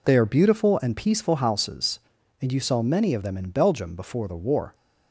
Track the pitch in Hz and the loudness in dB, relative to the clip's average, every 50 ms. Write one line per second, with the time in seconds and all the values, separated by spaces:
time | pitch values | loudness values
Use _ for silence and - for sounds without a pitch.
0 | _ 156 135 123 113 107 - 139 185 220 214 220 - 208 202 - - 143 - - | _ 4 4 4 4 4 4 4 4 4 4 2 2 2 2 2 0 -4 -4 -2
1 | - 214 220 - - - 165 135 131 117 107 98 - - - - - - - - | -2 -2 -2 0 0 -2 0 2 2 0 0 0 -4 -6 -6 -6 -6 -6 -6 -8
2 | _ _ _ _ _ _ _ _ 139 131 131 135 - - 135 117 113 123 156 196 | _ _ _ _ _ _ _ _ -4 -2 -2 -2 -2 0 0 0 2 0 0 0
3 | 226 196 127 104 98 98 95 95 95 92 90 - 165 202 170 113 95 82 87 87 | 0 0 -2 -2 -4 -6 -6 -6 -8 -6 0 2 2 2 2 0 -6 -10 -8 -12
4 | 90 - - 120 107 92 87 85 87 120 147 117 82 - _ _ _ _ _ _ | -12 -8 -6 -6 -6 -6 -8 -6 -2 -2 -2 -2 -2 -6 _ _ _ _ _ _
5 | _ _ | _ _